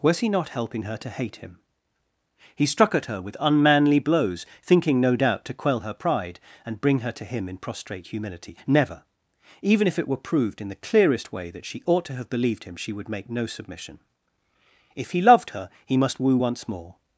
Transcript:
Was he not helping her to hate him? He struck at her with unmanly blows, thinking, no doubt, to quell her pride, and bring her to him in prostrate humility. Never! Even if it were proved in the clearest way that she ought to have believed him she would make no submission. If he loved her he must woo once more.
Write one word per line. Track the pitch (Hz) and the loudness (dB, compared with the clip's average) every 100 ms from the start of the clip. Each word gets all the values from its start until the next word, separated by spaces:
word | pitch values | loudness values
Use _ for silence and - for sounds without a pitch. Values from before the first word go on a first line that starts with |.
Was | 143 170 | 4 2
he | 226 | 0
not | 196 156 | 0 -2
helping | - 113 110 | -6 -6 -6
her | 101 110 | -6 -8
to | 123 | -10
hate | 107 117 - | -6 -8 -8
him? | 95 90 _ _ _ _ _ _ _ _ _ | -18 -18 _ _ _ _ _ _ _ _ _
He | - | -2
struck | 143 - 208 | 0 4 2
at | 131 | 2
her | - 101 | -4 -8
with | 92 - | -8 -4
unmanly | 151 147 147 147 147 147 | 2 4 6 6 6 4
blows, | 143 165 107 87 - - | 2 0 0 -4 -12 -20
thinking, | - 180 156 127 | 4 4 4 2
no | 127 | 2
doubt, | 123 131 98 | 2 2 0
to | - | -8
quell | 131 147 123 | -4 -2 -2
her | 104 | -6
pride, | - 175 131 90 87 - - | -6 -2 -2 -4 -14 -20 -16
and | - 113 | -12 -2
bring | 143 135 | 0 0
her | 117 | -2
to | - | -8
him | 104 120 95 | -8 -6 -6
in | 92 | -8
prostrate | - 113 - 95 85 | -10 -12 -12 -14 -10
humility. | 110 104 87 - - - | -8 -8 -10 -16 -12 0
Never! | 143 131 85 _ _ _ _ _ - | 2 2 -6 _ _ _ _ _ -6
Even | 190 214 202 | 2 4 2
if | - | 0
it | 131 | -4
were | 135 | -6
proved | - 160 110 - | -2 0 0 -4
in | 101 | -10
the | |
clearest | - - 220 185 120 - | -10 2 4 6 2 -4
way | 101 87 | -10 -10
that | 87 | -12
she | - - | -12 -8
ought | - 175 | 0 0
to | 170 | 0
have | 127 117 | -10 -6
believed | 123 123 110 | -2 0 -2
him | 101 | -8
she | 85 - | -12 -10
would | 101 101 | -10 -8
make | 104 95 | -10 -6
no | 117 | -6
submission. | 113 - 85 85 - 73 _ _ _ _ _ _ _ _ _ | -6 -8 -14 -14 -16 -18 _ _ _ _ _ _ _ _ _
If | - 123 | -10 -4
he | 175 | 4
loved | 202 240 - | 8 8 6
her | 98 95 _ | -12 -12 _
he | _ 131 | _ 2
must | 135 - | 2 2
woo | 131 | 2
once | 127 123 120 - | 4 2 -4 -8
more. | 92 85 - _ | -8 -10 -20 _